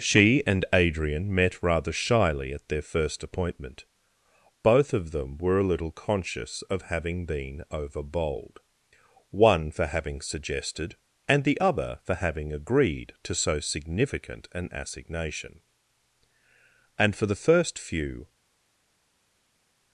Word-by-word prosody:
She 110 +7 +8
and 95 -2 +3
Adrian 85 +1 +2
met 90 -1 +3
rather 80 -2 +1
shyly 80 - +2
at 75 - -13
their 75 - -2
first 80 0 -2
appointment. 90 -1 -7 0.8
Both 145 -1 +6
of 85 -9 -3
them 70 +2 -6
were 90 +3 +2
a 100 - +3
little 85 -2 -1
conscious 100 +2 -4
of - - -4
having 85 +1 -4
been 70 -4 -7
overbold, 75 +1 -6 0.7
one 85 -9 +5
for - - -1
having 70 -2 -5
suggested, - - -5 0.3
and 140 0 +5
the 145 -1 +2
other 175 - +1
for - - -1
having 75 -1 -4
agreed 75 - +1
to - - -5
so 75 - +2
significant 85 - -3
an 90 0 -6
assignation. 80 -1 -8 1.4
And 105 -1 +5
for 110 - 0
the 105 -2 -3
first 165 +1 +5
few 70 -7 -6
85 Hz, 125 wpm, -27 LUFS, 75-100 Hz, 1.4 s, She